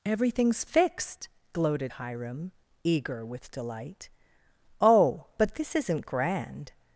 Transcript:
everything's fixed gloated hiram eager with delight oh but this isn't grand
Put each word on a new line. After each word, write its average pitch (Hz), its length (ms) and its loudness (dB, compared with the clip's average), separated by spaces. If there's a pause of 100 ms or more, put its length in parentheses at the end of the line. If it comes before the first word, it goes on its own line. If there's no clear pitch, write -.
everything's 233 580 0
fixed - 640 0 (240)
gloated 147 400 -2
hiram 123 640 -10 (320)
eager 135 420 -2
with 123 240 -12
delight 117 580 -10 (720)
oh 196 460 6 (120)
but 214 160 2
this - 200 -6
isn't 233 300 0
grand 139 680 -4 (220)